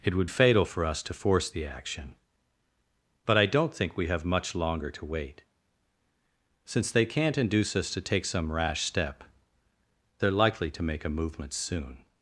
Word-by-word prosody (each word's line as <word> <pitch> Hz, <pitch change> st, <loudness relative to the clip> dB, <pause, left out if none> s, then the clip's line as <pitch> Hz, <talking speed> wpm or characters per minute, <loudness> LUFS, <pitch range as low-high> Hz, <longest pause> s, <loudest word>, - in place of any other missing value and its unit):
It 100 Hz, -, 0 dB
would 95 Hz, -2 st, +1 dB
fatal 120 Hz, +5 st, +6 dB
for 85 Hz, -, -4 dB
us 80 Hz, -2 st, -2 dB
to -, -, -7 dB
force 95 Hz, -3 st, +2 dB
the 80 Hz, -2 st, -6 dB
action, 65 Hz, -3 st, -9 dB, 1.1 s
but 110 Hz, -1 st, +5 dB
I 105 Hz, -, +9 dB
don't 145 Hz, +10 st, +2 dB
think 90 Hz, -5 st, -3 dB
we 90 Hz, -4 st, -2 dB
have 85 Hz, -2 st, -2 dB
much 90 Hz, 0 st, 0 dB
longer 80 Hz, -3 st, -3 dB
to -, -, -12 dB
wait. 75 Hz, -2 st, -7 dB, 1.2 s
Since -, -, -1 dB
they 115 Hz, -1 st, +5 dB
can't 150 Hz, +5 st, 0 dB
induce 105 Hz, -5 st, +2 dB
us -, -, -1 dB
to -, -, -3 dB
take -, -, 0 dB
some 80 Hz, -2 st, -2 dB
rash 80 Hz, -1 st, 0 dB
step -, -, -2 dB, 1.0 s
they're 100 Hz, -1 st, +3 dB
likely 100 Hz, -6 st, +2 dB
to 100 Hz, -, -10 dB
make 80 Hz, -3 st, -4 dB
a -, -, -2 dB
movement 80 Hz, +1 st, -6 dB
soon." 70 Hz, -8 st, -5 dB
90 Hz, 175 wpm, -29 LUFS, 80-105 Hz, 1.2 s, I